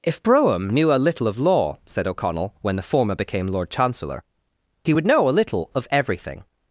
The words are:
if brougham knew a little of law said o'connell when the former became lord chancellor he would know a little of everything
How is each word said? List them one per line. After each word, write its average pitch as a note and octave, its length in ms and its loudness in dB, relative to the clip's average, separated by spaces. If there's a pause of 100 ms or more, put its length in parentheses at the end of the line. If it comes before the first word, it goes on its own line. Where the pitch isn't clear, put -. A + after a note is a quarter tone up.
if - 200 -4
brougham F3+ 460 2
knew D3+ 240 4
a C3+ 40 4
little C3+ 300 0
of G#2 120 -2
law C3 460 0
said F#2 220 -4
o'connell F2 540 -4
when G2 160 -2
the G2 60 -6
former A2 320 0
became F#2+ 320 -4
lord F#2 220 -2
chancellor A#2+ 540 -4 (640)
he D#3+ 80 2
would D#3+ 160 2
know B3+ 200 4
a C3 40 2
little C#3 420 -2
of B2+ 160 -4
everything F#2 540 -4 (280)